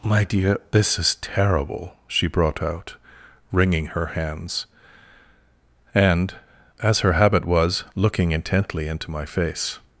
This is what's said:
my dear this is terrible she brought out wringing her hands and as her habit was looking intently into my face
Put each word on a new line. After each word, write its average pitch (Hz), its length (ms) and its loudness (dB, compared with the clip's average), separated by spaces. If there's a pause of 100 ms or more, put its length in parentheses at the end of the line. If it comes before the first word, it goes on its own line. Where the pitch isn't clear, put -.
my 104 200 2
dear 98 340 2 (140)
this - 260 2
is - 180 -2
terrible 87 800 -2 (120)
she - 200 -2
brought 80 360 0
out 80 320 -8 (560)
wringing 90 360 2
her 82 200 -4
hands 80 580 -6 (1300)
and 95 400 4 (480)
as 107 200 2
her 92 120 4
habit 98 320 4
was 85 380 0 (100)
looking 92 380 0
intently 80 560 -2
into 78 240 -8
my 76 140 -6
face - 540 -4 (220)